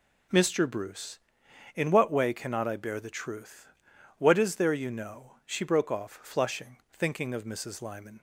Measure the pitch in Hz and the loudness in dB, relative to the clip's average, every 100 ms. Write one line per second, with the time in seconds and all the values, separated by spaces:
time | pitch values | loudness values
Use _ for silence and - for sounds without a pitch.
0 | _ _ _ 180 180 - 151 117 95 98 | _ _ _ 4 4 0 0 -2 -6 -10
1 | - - _ _ _ - - - 151 202 | -14 -16 _ _ _ -20 -14 -4 4 4
2 | 220 143 123 117 131 117 113 107 110 107 | 4 2 2 0 -4 -2 -2 -4 -6 -8
3 | 110 - - 107 - - - _ _ - | -8 -10 -8 -10 -12 -20 -20 _ _ -20
4 | - _ 139 175 214 - 165 147 127 113 | -20 _ 6 6 4 2 2 2 -2 -6
5 | 104 107 131 - - - 170 160 - 107 | -8 -12 -20 -20 -10 -6 2 2 2 -4
6 | 101 - - - 127 - 123 127 _ - | -4 -16 -4 0 0 -2 -12 -20 _ -4
7 | 165 151 135 120 110 107 117 101 113 101 | -2 -2 -4 -4 -6 -8 -8 -10 -10 -12
8 | 104 110 | -16 -20